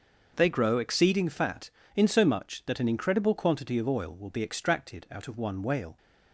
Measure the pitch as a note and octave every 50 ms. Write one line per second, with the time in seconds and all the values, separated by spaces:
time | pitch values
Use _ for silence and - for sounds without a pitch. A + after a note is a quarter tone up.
0 | _ _ _ _ _ _ _ - E3+ F3 - C3 A#2 A2 A#2 B2 A2+ - - -
1 | F3 F#3 F#3+ G3 F#3 D#3+ - - E3 G#2+ D#2+ - - - _ _ _ _ _ G#3
2 | G#3 G#3 - A3+ G#3+ D#3 A2+ F#2+ - - - - _ - B2 - B2 A#2 A2+ A2+
3 | - F#3 F#3+ A3 G3+ G#3+ G#3 - - F3 D#3 C3+ C3+ A#2 B2+ A#2 A2 B2+ C3+ A#2
4 | F2 E2 E2 F2+ G#2 G2 - A#2 A2 - - - - - E3+ C3+ - - - E2+
5 | - _ - G2+ - - A2 A2+ A#2 G#2 F#2+ F#2+ F#2+ A#2+ C#3+ C3+ F2+ E2 - _
6 | _ _ _ _ _ _